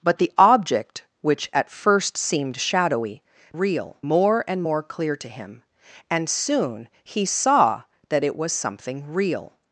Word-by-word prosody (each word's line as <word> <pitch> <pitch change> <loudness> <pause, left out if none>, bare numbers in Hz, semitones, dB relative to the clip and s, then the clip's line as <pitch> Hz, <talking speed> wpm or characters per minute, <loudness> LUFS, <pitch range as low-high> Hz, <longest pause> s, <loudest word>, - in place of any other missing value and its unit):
But 175 0 +2
the 175 -1 +1
object, 200 -1 +5 0.2
which 150 -1 0
at 140 - +1
first 200 -2 +1
seemed 140 -6 -2
shadowy, 130 - 0 0.4
real 190 -2 -3
more 185 +10 +2
and 185 -1 -3
more 155 -2 -2
clear 155 -1 -5
to 135 -3 -13
him; 110 0 -16 0.5
and 165 -1 -1
soon 140 - -1 0.2
he 210 - -3
saw 270 +9 +3 0.3
that 145 -1 0
it 145 - -2
was 160 +1 -3
something 135 - -6
real. 185 -2 -3
160 Hz, 150 wpm, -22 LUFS, 140-190 Hz, 0.5 s, object